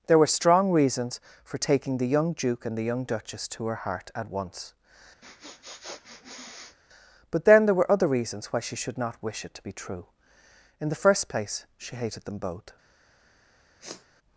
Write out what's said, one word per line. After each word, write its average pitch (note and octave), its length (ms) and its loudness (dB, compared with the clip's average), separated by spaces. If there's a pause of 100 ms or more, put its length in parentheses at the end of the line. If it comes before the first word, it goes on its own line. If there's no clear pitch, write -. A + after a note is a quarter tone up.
There E3 120 8
were D3+ 80 8
strong F#3 440 4
reasons C3 480 2 (240)
for - 140 -10
taking C3+ 400 0
the B2 100 -2
young D3+ 260 0
Duke B2 320 -4
and A2+ 120 -4
the A2+ 60 -4
young A#2+ 200 -4
Duchess A2+ 460 -8
to - 180 -8
her A2+ 80 -4
heart F#2+ 400 -8
at G#2 140 -10
once. F#2 440 -8 (2500)
But E3 140 -2
then A3 200 10
there G3+ 100 4
were F3+ 160 2
other G3 160 4
reasons A2+ 400 -2
why A#2+ 120 -2
she - 160 -8
should A#2+ 220 -8
not A#2 240 -6
wish G#2+ 240 -8
it - 80 -16
to - 100 -18
be G2+ 80 -10
true. - 360 -10 (720)
In D3+ 100 -4
the D#3 60 -2
first - 320 4
place - 380 -8 (120)
she - 180 -16
hated A#2 280 -8
them G2+ 140 -10
both. F#2+ 340 -8 (1700)